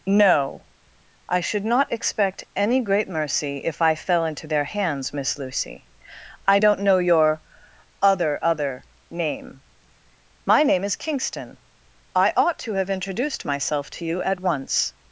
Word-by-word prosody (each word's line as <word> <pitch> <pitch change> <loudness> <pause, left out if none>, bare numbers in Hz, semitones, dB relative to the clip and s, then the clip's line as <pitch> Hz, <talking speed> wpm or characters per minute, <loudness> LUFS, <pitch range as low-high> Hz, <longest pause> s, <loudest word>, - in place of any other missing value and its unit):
"No. 195 -9 +4 0.7
I 180 0 +1
should 200 +4 -2
not 240 +5 +2
expect 200 -4 -1
any 230 +7 +2
great 205 -2 +1
mercy 150 -4 -2
if 165 +3 -3
I 160 -1 +5
fell 170 +1 0
into 155 0 -5
their 150 -1 +1
hands, 155 -8 -3
Miss 140 -1 -2
Lucy. 130 -2 -5 0.6
I 195 0 +7
don't 210 0 +4
know 195 -2 +4
your 160 -3 +3 0.6
other 180 -7 +3
other 145 -6 -1 0.2
name." 160 -5 -5 0.8
"My 300 - +6
name 195 -8 +2
is 200 - 0
Kingston. 295 -5 -5 0.6
I - - +5
ought 345 - +3
to 220 -4 -5
have 190 0 -1
introduced 195 +9 -3
myself 140 0 -2
to 170 - -9
you 170 +3 -2
at 190 -1 -1
once." 170 -7 0
180 Hz, 145 wpm, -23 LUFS, 155-200 Hz, 0.8 s, I